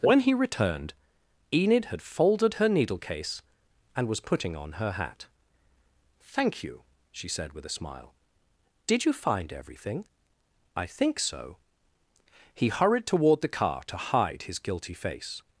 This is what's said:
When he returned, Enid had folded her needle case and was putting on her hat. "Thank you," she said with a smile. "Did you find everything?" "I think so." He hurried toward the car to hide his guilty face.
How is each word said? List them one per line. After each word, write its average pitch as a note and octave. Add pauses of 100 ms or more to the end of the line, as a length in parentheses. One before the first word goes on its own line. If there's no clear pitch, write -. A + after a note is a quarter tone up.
When C4
he C4
returned, F2+ (580)
Enid G#3
had -
folded G#3
her A3
needle C#3
case - (520)
and B2
was A2
putting F#2+
on D2+
her G2+
hat. F2 (960)
"Thank -
you," B1 (280)
she -
said D#2
with D2+
a -
smile. C2+ (720)
"Did A#3+
you D4+
find F#2+
everything?" C#2 (680)
"I F2+
think D4
so." - (1000)
He A#2+
hurried A3
toward D#3
the D3+
car D2+
to -
hide F2+
his F2
guilty F2+
face. - (160)